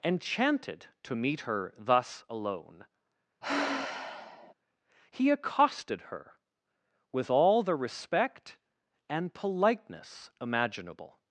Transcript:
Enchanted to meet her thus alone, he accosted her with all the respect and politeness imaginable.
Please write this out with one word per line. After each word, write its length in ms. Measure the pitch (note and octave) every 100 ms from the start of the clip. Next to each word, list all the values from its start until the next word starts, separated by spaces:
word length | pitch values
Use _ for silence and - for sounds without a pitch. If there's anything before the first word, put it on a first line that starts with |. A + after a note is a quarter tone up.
Enchanted 840 | E3 F3+ - - C4+ C#4+ - D#2 - _
to 120 | -
meet 280 | A2+ B2+ D3+
her 320 | - G#2 F#2 -
thus 460 | G#2+ B2 B2 - -
alone, 560 | A2+ G#2 F#2 - E2+ - _ _ _ _ _ - C#4+ C#4+ C#4 - - - - - - - _ _ _ _ _ _
he 180 | - C4+
accosted 720 | C#4+ - - C#4+ - - -
her 360 | - E2 C2+ _ _ _ _ _ _ _ _
with 180 | C3 B2
all 360 | C3 F3 A3
the 100 | F#3+
respect 840 | D#3 B2 - - F3 B3+ - - - _ _ _ _ -
and 260 | D3+ F3+
politeness 960 | - G3 F#3 G3+ A#3+ - D#2+ - - - _
imaginable. 760 | A#2+ A#2+ A#2+ G2+ F2 D#2+ D#2+ _ _